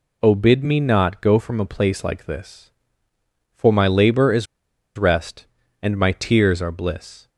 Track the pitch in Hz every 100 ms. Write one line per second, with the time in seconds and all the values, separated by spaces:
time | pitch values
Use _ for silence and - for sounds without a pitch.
0 | _ _ 113 101 113 127 147 147 139 107
1 | 90 95 107 104 - 117 98 - 101 92
2 | 87 92 - 73 - - _ _ _ _
3 | _ _ _ _ _ _ 117 104 98 95
4 | 107 120 135 113 110 _ _ _ _ -
5 | 95 85 - - _ _ _ _ 104 101
6 | 95 95 - 117 98 90 85 85 87 82
7 | - - _